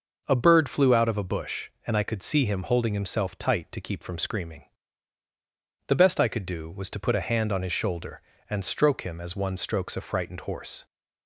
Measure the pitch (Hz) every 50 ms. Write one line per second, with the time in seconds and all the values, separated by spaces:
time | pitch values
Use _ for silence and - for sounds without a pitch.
0 | _ _ _ _ _ - 135 123 120 170 170 165 151 - - - 139 131 123 117
1 | 113 113 104 104 98 90 107 92 78 - - - - - _ _ _ - 110 107
2 | 107 - 110 95 - - - 151 131 104 101 92 90 - 123 123 117 113 104 101
3 | 101 - - 113 98 92 - _ - - 117 90 82 _ - - - - 101 82
4 | - - 90 85 - - - 104 87 82 78 71 - _ _ _ _ _ _ _
5 | _ _ _ _ _ _ _ _ _ _ _ _ _ _ _ _ _ - 139 135
6 | 180 185 - - 135 117 - 110 92 87 90 82 80 80 92 98 92 - - 101
7 | - - 113 98 82 - 117 113 110 107 101 92 92 90 - - - 101 90 82
8 | 78 73 73 - _ _ _ _ _ _ 104 101 95 - - - 151 147 139 -
9 | - 90 82 85 85 85 85 98 98 95 92 90 - - - 98 90 - - 95
10 | - - - 95 90 - 95 87 - - 90 - - - - - - _ _ _
11 | _ _ _ _ _